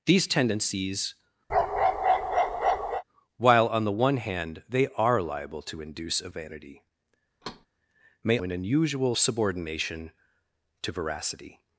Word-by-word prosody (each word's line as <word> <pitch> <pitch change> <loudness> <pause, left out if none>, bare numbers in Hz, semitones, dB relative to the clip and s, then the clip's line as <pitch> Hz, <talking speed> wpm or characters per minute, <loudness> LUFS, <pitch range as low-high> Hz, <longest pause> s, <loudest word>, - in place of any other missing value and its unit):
These 175 +2 +6
tendencies, 105 - 0 2.2
while 120 -1 +7
on 115 -1 0
the 105 - 0
one 130 +7 +2
hand 90 -8 -6
they 130 +3 +2
are 115 +1 +4
liable 75 -4 -7
to 80 - -9
induce 80 +2 -3
a - - -12
vanity, 75 -3 -14 1.4
may 115 +2 +3
an 90 0 -5
unusual 130 - 0
subordination 85 -6 0 0.7
to - - -4
veracity. - - -6
105 Hz, 100 wpm, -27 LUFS, 80-120 Hz, 2.2 s, while